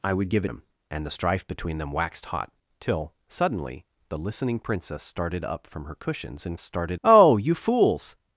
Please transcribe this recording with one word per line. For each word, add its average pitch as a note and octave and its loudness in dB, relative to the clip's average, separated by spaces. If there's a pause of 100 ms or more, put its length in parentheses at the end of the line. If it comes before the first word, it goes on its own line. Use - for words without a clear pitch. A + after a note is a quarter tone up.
'I G2 0
would F#2+ 0
give G2+ 2
him.' A1+ -8 (260)
And D2+ -6
the C#2+ -6
strife F2+ 0
between E2 -6
them D2 -6
waxed - -4
hot, - -6 (280)
till, D#2+ -2 (140)
suddenly, E2+ -4 (240)
the D#2+ -6
listening A2 -2
princess F2 -4
started F2 -4
up - -8
from D2+ -10
her D#2 -10
cushions D2 -8
and E2+ -4
started: F2 -4
'Oh, G3 10
you A#2+ 0
fools! F3+ 2 (220)